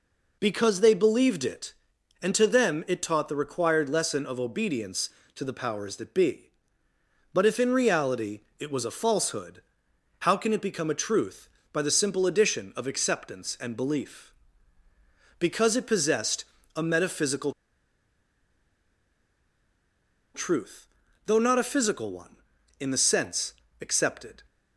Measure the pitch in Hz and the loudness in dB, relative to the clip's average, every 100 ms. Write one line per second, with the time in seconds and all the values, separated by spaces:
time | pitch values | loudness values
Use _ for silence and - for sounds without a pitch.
0 | _ _ _ _ 208 - 226 185 226 202 | _ _ _ _ 0 2 2 6 6 6
1 | 220 226 262 185 123 85 - _ _ _ | 4 6 2 2 -4 -6 -16 _ _ _
2 | _ _ 175 196 214 240 220 156 - 175 | _ _ -2 2 4 4 2 0 -2 -4
3 | - 160 147 143 143 - 165 160 139 156 | 0 -2 0 -4 -4 0 2 2 2 0
4 | 160 143 139 127 123 113 220 123 98 95 | 0 -4 -4 -4 -4 -2 -2 -2 -4 -6
5 | - _ _ - 135 127 123 104 101 - | -8 _ _ -8 -8 -4 -6 -6 -8 -10
6 | 113 185 170 - _ _ _ _ _ _ | -4 2 2 0 _ _ _ _ _ _
7 | _ _ _ 170 214 220 247 254 240 170 | _ _ _ 2 2 4 2 4 4 4
8 | 135 120 107 107 _ _ 147 135 117 - | 2 -2 -4 -8 _ _ -6 -4 -4 -2
9 | 226 202 - 107 87 90 _ _ _ _ | 0 0 0 -6 -12 -20 _ _ _ _
10 | _ _ 170 196 220 214 202 156 156 151 | _ _ 0 0 0 0 -2 -4 -4 -4
11 | - 214 98 - - _ _ 151 147 - | 0 0 0 -8 -20 _ _ -4 0 0
12 | 202 185 185 175 208 - 98 127 123 - | 0 0 0 2 2 0 -8 -8 -6 -4
13 | - 170 - 95 90 - 127 113 135 147 | -2 -2 -6 -12 -12 -8 -8 -4 -2 -2
14 | 101 - - _ _ _ _ _ _ _ | -4 -14 -20 _ _ _ _ _ _ _
15 | _ _ _ _ 175 - 226 233 247 214 | _ _ _ _ -4 2 2 2 0 0
16 | 147 127 107 - - _ _ - 165 165 | 2 0 -2 -6 -8 _ _ -6 0 0
17 | 175 - 147 135 143 - _ _ _ _ | 0 -2 -2 -2 -4 -6 _ _ _ _
18 | _ _ _ _ _ _ _ _ _ _ | _ _ _ _ _ _ _ _ _ _
19 | _ _ _ _ _ _ _ _ _ _ | _ _ _ _ _ _ _ _ _ _
20 | _ _ _ - - 151 - - _ _ | _ _ _ -10 -2 -2 -2 -20 _ _
21 | _ _ - 220 240 254 - 285 214 165 | _ _ 0 2 4 2 2 0 0 -2
22 | 107 90 87 - _ _ _ _ 135 131 | -6 -8 -16 -20 _ _ _ _ -4 0
23 | - 196 104 - - - _ _ - - | 2 2 0 -6 -8 -12 _ _ -4 0
24 | 143 - 120 - _ _ _ | 0 -2 -18 -20 _ _ _